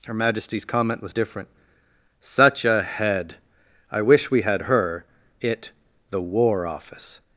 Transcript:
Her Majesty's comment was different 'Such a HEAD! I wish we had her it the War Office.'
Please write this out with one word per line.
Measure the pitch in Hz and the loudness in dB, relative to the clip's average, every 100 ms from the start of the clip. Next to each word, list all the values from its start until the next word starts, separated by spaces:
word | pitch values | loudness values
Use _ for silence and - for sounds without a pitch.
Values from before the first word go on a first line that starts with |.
Her | - | -8
Majesty's | 113 117 110 - 107 | 0 0 0 -6 -8
comment | - 120 113 113 | -2 -2 0 -4
was | 98 | -6
different | 113 110 101 - _ _ _ _ _ _ _ | -4 -4 -6 -14 _ _ _ _ _ _ _
'Such | - - 135 - | -6 6 6 6
a | 120 110 | 0 0
HEAD! | 90 - 107 98 82 - _ _ _ _ _ | -2 -4 -2 -2 -6 -16 _ _ _ _ _
I | 107 | -2
wish | 107 143 - | 6 6 6
we | 131 | 0
had | 104 98 | 0 -4
her | - 127 90 85 _ _ _ _ | 0 0 0 -6 _ _ _ _
it | 117 113 - _ _ _ _ | -6 -6 -10 _ _ _ _
the | 98 | -8
War | 90 101 120 98 85 | -4 0 2 0 -4
Office.' | 78 - - - - _ | -8 -14 -20 -18 -20 _